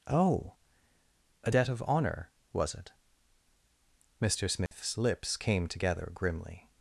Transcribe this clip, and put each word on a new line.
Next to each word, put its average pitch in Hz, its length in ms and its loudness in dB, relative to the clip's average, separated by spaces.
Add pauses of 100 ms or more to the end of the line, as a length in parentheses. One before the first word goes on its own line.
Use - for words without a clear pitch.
"Oh! 147 480 2 (880)
A 113 80 0
debt 123 220 4
of 123 180 -4
honor, 143 440 0 (220)
was 80 220 -2
it?" - 180 -16 (1300)
Mister 104 260 2
Smith's - 500 -4
lips 113 400 0
came 92 300 2
together 87 460 -2
grimly. 85 560 -4 (120)